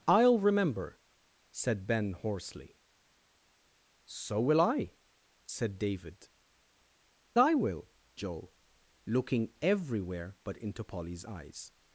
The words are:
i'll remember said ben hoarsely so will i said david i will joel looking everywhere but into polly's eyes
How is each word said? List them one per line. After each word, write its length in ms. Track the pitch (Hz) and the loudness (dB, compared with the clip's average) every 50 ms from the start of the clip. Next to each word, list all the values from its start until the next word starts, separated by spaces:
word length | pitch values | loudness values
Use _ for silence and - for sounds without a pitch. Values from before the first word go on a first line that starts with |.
| _ | _
i'll 320 | - 180 214 240 247 247 214 | 6 6 8 8 8 6 6
remember 600 | 196 208 202 202 196 160 110 98 85 73 - _ _ _ _ _ _ _ _ _ _ _ | 6 4 4 4 2 2 0 -2 -6 -6 -8 _ _ _ _ _ _ _ _ _ _ _
said 360 | - - - 123 113 101 95 | -10 -4 -2 -2 -2 -2 0
ben 260 | 107 117 110 107 101 92 | -2 0 0 0 -2 -4
hoarsely 680 | - - 110 104 90 - - - 87 - - _ _ _ _ _ _ _ _ _ _ _ _ _ _ _ _ _ _ _ _ _ _ _ _ _ _ _ | -4 -4 -4 -4 -4 -8 -10 -12 -14 -16 -16 _ _ _ _ _ _ _ _ _ _ _ _ _ _ _ _ _ _ _ _ _ _ _ _ _ _ _
so 360 | - - - - - 107 104 | -18 -14 -14 -8 -4 -2 0
will 180 | 120 135 151 160 | 2 2 4 4
i 340 | 170 208 277 285 - - _ _ _ _ _ _ _ _ _ _ _ | 4 2 2 -2 -4 -6 _ _ _ _ _ _ _ _ _ _ _
said 320 | - - - 120 104 98 | -14 -6 -4 -4 -4 -2
david 520 | 95 107 101 98 90 92 82 - _ - _ _ _ _ _ _ _ _ _ _ _ _ _ _ _ _ _ _ _ _ _ _ | -2 -2 -2 -2 -4 -8 -14 -16 _ -20 _ _ _ _ _ _ _ _ _ _ _ _ _ _ _ _ _ _ _ _ _ _
i 160 | 233 254 302 330 | 4 4 4 4
will 360 | 285 160 104 87 78 - _ _ _ _ _ _ | 2 2 0 -2 -4 -8 _ _ _ _ _ _
joel 360 | - 104 95 85 80 - - _ _ _ _ _ _ _ _ _ _ _ | -8 -6 -6 -6 -8 -10 -14 _ _ _ _ _ _ _ _ _ _ _
looking 480 | - 113 127 123 - 131 117 113 - _ _ | -2 -2 -2 0 0 -2 -2 -2 -4 _ _
everywhere 760 | - 175 208 202 175 139 117 104 92 87 90 87 85 92 101 _ _ | 0 0 0 0 -2 -4 -4 -4 -4 -4 -6 -6 -8 -10 -12 _ _
but 140 | 101 92 | -10 -10
into 260 | - 117 104 95 - 107 | -6 -8 -8 -6 -8 -10
polly's 420 | - 95 90 85 85 87 87 | -8 -8 -8 -6 -6 -8 -10
eyes 500 | 95 110 104 87 73 73 - - - - _ _ _ _ | -10 -12 -12 -12 -12 -14 -16 -16 -18 -18 _ _ _ _